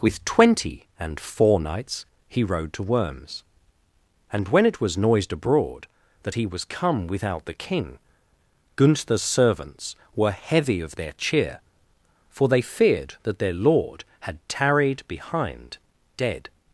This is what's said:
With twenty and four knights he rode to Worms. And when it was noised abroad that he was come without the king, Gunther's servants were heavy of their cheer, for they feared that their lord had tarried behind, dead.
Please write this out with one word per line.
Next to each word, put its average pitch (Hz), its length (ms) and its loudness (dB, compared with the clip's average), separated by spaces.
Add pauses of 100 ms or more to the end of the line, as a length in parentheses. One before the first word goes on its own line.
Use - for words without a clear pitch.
With - 240 0
twenty - 600 2 (120)
and 80 200 -6
four 107 400 4
knights 82 480 -6 (200)
he - 160 -2
rode 82 320 -4
to - 80 -8
Worms. 92 600 -4 (880)
And 104 160 -2
when 170 160 4
it 233 160 2
was 92 180 -2
noised 107 340 2
abroad 85 560 -2 (340)
that 101 140 -6
he 117 120 -4
was 90 200 -8
come 147 420 -2
without 95 380 -4
the 82 80 -10
king, 113 460 -6 (760)
Gunther's 135 480 4
servants 98 720 0 (200)
were 107 180 2
heavy 131 480 0
of 80 160 -10
their 78 160 -8
cheer, - 480 -2 (720)
for 135 160 2
they 127 120 4
feared 120 600 0
that 107 160 -4
their 95 140 -2
lord 107 500 2 (180)
had 80 180 -10 (100)
tarried 139 580 0
behind, 82 720 -8 (400)
dead. 101 320 -4 (240)